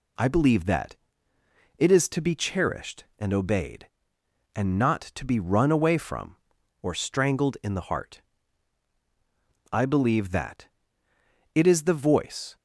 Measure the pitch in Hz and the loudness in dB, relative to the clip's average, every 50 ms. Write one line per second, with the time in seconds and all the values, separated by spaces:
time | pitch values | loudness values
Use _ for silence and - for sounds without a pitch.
0 | _ _ _ - 123 131 131 117 110 135 117 98 82 98 92 71 50 - - _ | _ _ _ -4 -2 0 2 4 4 4 4 4 2 0 -2 -2 -2 -8 -14 _
1 | _ _ _ _ _ _ _ _ _ _ _ _ _ _ _ _ 156 175 190 180 | _ _ _ _ _ _ _ _ _ _ _ _ _ _ _ _ 4 6 6 4
2 | - - - 180 151 175 165 - - - - 190 170 - - - - - - - | 4 2 -6 -4 -4 -4 -4 -4 -6 -6 -2 -2 -2 -2 -2 -6 -12 -16 -18 -18
3 | - _ _ _ 107 98 95 98 95 90 107 95 76 67 60 - - _ _ _ | -20 _ _ _ -4 -2 0 0 0 0 -2 -2 -2 -6 -12 -18 -20 _ _ _
4 | _ _ _ _ _ _ _ _ _ _ _ 107 101 95 92 98 120 143 160 - | _ _ _ _ _ _ _ _ _ _ _ -4 -2 0 0 2 2 0 0 -2
5 | - - _ - - - 123 113 87 87 98 107 127 147 160 151 156 160 170 156 | -8 -16 _ -12 -4 -2 -2 -2 0 0 2 2 4 4 2 2 2 2 0 0
6 | - - - 57 50 - - _ _ _ _ _ _ _ _ _ - 92 82 - | -2 -6 -10 -10 -10 -12 -18 _ _ _ _ _ _ _ _ _ -6 -6 -6 -6
7 | - - - 135 135 139 135 131 143 139 - - - 110 98 90 - - 85 73 | -8 -4 -2 0 0 0 0 0 0 -2 -2 -4 -6 -4 -4 -4 -4 -4 -6 -6
8 | - _ - - _ _ _ _ _ _ _ _ _ _ _ _ _ _ _ _ | -6 _ -20 -20 _ _ _ _ _ _ _ _ _ _ _ _ _ _ _ _
9 | _ _ _ _ _ _ _ _ _ _ _ _ _ _ - 110 127 131 151 143 | _ _ _ _ _ _ _ _ _ _ _ _ _ _ -2 -2 0 2 2 2
10 | 131 117 113 110 101 92 90 87 67 - - - - _ _ _ _ _ _ _ | 2 2 2 0 0 -2 -4 -4 -4 -6 -12 -18 -20 _ _ _ _ _ _ _
11 | _ _ _ _ _ _ _ _ _ _ _ 156 160 180 180 160 147 180 170 147 | _ _ _ _ _ _ _ _ _ _ _ 2 4 4 4 4 2 0 -2 2
12 | 127 151 147 110 - - - - - - - _ | 2 2 2 2 2 -4 -14 -14 -14 -16 -18 _